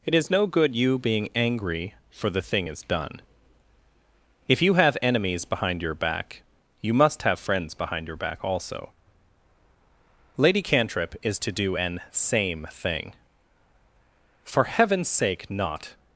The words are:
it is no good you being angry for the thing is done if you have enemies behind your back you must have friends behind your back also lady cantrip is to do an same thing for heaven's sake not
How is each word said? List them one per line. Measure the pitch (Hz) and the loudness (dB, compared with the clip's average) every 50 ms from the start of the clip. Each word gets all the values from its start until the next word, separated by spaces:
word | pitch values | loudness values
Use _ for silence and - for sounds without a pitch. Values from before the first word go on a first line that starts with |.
| _ | _
it | - 156 | 2 2
is | 165 151 - | 2 2 2
no | 185 196 208 | 2 0 0
good | 190 - 165 156 147 120 | 2 4 2 2 4 2
you | 117 123 131 131 | 2 2 2 2
being | 127 127 117 110 107 104 - - | 2 0 0 0 0 -2 -2 0
angry | 117 117 120 120 113 107 90 80 82 87 95 - - _ _ | 0 0 0 0 -2 -2 -4 -4 -4 -6 -8 -12 -18 _ _
for | _ - - 104 | _ -4 -4 0
the | 87 95 | 0 0
thing | - - - 101 90 | -2 0 -2 -2 -2
is | 82 76 - | -4 -8 -10
done | - - 98 82 73 - - - - _ _ _ _ _ _ _ _ _ _ _ _ _ _ _ _ _ _ _ _ _ _ _ _ | -4 -4 -2 -2 -2 -6 -10 -16 -20 _ _ _ _ _ _ _ _ _ _ _ _ _ _ _ _ _ _ _ _ _ _ _ _
if | - 131 - | 0 2 4
you | 165 190 190 | 4 4 4
have | 175 170 147 131 - | 6 4 4 2 2
enemies | - 123 123 113 101 92 87 85 - | 0 2 2 2 0 0 -2 -2 -4
behind | - - - 104 92 90 85 | -6 -4 -2 -2 -2 -2 -2
your | 85 80 78 | -4 -6 -4
back | 78 82 82 80 90 98 _ - - _ _ _ _ _ _ _ _ | -2 -2 -2 -2 -4 -6 _ -14 -20 _ _ _ _ _ _ _ _
you | - 104 113 | -2 0 4
must | 127 147 151 - - | 4 4 4 4 0
have | - 113 92 | 0 0 0
friends | - - - 98 92 82 78 - | 0 -2 -2 -2 -2 -2 -6 -6
behind | - 85 - 87 80 82 | -8 -6 -4 -4 -6 -6
your | 80 80 | -8 -8
back | 78 - 80 80 - - | -6 -6 -8 -6 -6 -4
also | 95 95 87 - - - - - - _ _ _ _ _ _ _ _ _ _ _ _ _ _ _ _ _ _ _ _ _ _ _ _ _ _ _ _ _ | -4 -4 -4 -4 -8 -10 -10 -12 -14 _ _ _ _ _ _ _ _ _ _ _ _ _ _ _ _ _ _ _ _ _ _ _ _ _ _ _ _ _
lady | - 135 170 185 208 | 4 4 4 4 2
cantrip | - - 151 131 113 107 - 92 85 - - - | 0 2 2 2 2 0 -2 -4 -4 -4 -6 -4
is | - 113 101 - | -4 -2 -2 -2
to | - 113 | -4 -4
do | 92 - 101 95 90 | -2 -2 -2 0 0
an | 82 90 87 87 87 - - | 0 -2 -2 -4 -6 -10 -8
same | - - - - - 110 101 92 85 78 78 - | -4 -4 -2 0 2 0 0 0 -4 -6 -8 -12
thing | - - - 92 82 78 - - - _ _ _ _ _ _ _ _ _ _ _ _ _ _ _ _ _ _ _ _ _ _ _ _ _ _ | -14 -6 -4 -4 -4 -4 -6 -10 -16 _ _ _ _ _ _ _ _ _ _ _ _ _ _ _ _ _ _ _ _ _ _ _ _ _ _
for | - - 139 127 | 2 4 4 4
heaven's | - - - 233 196 196 185 165 - | 4 4 4 4 4 4 0 0 0
sake | - - 123 101 92 - - - | 0 2 2 0 0 -2 -6 -8
not | 101 98 98 82 76 76 - - - _ _ _ _ | -4 -2 -2 -2 -4 -8 -10 -16 -18 _ _ _ _